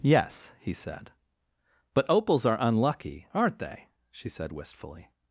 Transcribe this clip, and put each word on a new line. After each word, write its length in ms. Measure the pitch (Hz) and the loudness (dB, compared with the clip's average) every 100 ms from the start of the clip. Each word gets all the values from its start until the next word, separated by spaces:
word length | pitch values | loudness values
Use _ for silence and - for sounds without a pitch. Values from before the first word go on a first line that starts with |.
"Yes," 520 | 139 147 80 - - - | 6 4 2 -10 -14 -10
he 140 | - | -8
said. 380 | 85 - 76 - _ _ _ _ _ _ _ _ | -8 -8 -12 -16 _ _ _ _ _ _ _ _
"But 120 | - - | 0 4
opals 360 | 165 214 147 | 2 4 2
are 120 | 120 110 | 2 2
unlucky, 680 | 117 113 135 147 - 71 _ | 2 4 2 -2 -10 -12 _
aren't 260 | 190 226 - | 0 0 -2
they?" 300 | 73 62 _ _ _ | -12 -12 _ _ _
she 180 | - - | -14 -12
said 240 | - 78 | -8 -8
wistfully. 580 | 80 - - 78 85 - _ _ | -8 -12 -14 -16 -16 -20 _ _